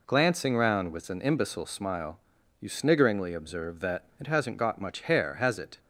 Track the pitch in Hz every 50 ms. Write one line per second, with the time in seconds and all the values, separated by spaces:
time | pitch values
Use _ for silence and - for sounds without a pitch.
0 | _ - 127 139 160 175 170 - - 135 123 117 117 113 107 98 92 85 80 82
1 | - - 92 90 90 139 160 131 104 - - - 80 - - - 101 95 92 85
2 | 80 76 78 - _ _ _ _ _ _ _ _ 110 104 - - - 143 165 147
3 | 139 113 104 101 92 87 85 85 78 76 87 85 82 85 85 82 95 92 90 -
4 | - _ _ _ 147 143 160 151 139 120 107 98 117 113 - - 101 92 - -
5 | - - 165 139 87 69 71 - 127 127 110 - 78 - - _ _